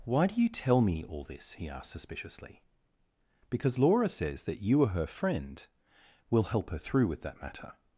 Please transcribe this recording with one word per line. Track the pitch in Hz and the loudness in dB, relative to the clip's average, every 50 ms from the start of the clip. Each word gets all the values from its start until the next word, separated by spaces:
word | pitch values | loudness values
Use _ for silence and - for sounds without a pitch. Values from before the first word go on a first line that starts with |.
| - | -2
"Why | 120 120 139 175 | 0 2 2 2
do | 196 214 240 | 2 2 2
you | 233 226 | 0 0
tell | - - - 131 123 127 | 0 -2 2 4 6 6
me | 117 98 85 80 78 | 6 4 2 0 -4
all | - 80 73 69 | -8 -10 -10 -10
this?" | - 69 - - - - | -10 -12 -12 -10 -12 -10
he | - 87 76 | -10 -10 -10
asked | 69 65 - - | -10 -10 -10 -10
suspiciously. | - 92 - - - - - 76 - - - - - _ _ _ _ _ _ _ _ _ _ _ _ _ _ _ _ _ _ _ | -10 -10 -10 -10 -12 -12 -10 -10 -12 -12 -14 -16 -20 _ _ _ _ _ _ _ _ _ _ _ _ _ _ _ _ _ _ _
"Because | 123 123 - 135 123 | -4 0 0 0 4
Laura | 123 131 160 202 240 240 | 6 6 6 6 4 4
says | 180 - - 85 76 71 69 - | 0 0 -2 -4 -4 -4 -4 -6
that | - 82 - | -6 -6 -2
you | 101 101 131 147 143 | 2 2 4 4 4
are | 107 | 4
her | 90 87 78 | 2 -2 -2
friend, | 71 - - - 190 165 80 69 69 69 - - _ _ _ _ _ _ _ _ _ _ _ _ _ | -2 -4 -4 -2 -2 -2 -2 -6 -8 -12 -16 -16 _ _ _ _ _ _ _ _ _ _ _ _ _
will | 117 113 104 | 2 2 2
help | - - 107 - - | 2 -2 -2 -2 -4
her | 80 | -10
through | 78 - - - 135 123 | -10 -6 -2 2 2 2
with | 90 73 - - | 2 0 -6 -8
that | 76 - - | -12 -10 -10
matter." | - 67 - - - - - _ _ _ _ | -14 -12 -12 -12 -16 -16 -18 _ _ _ _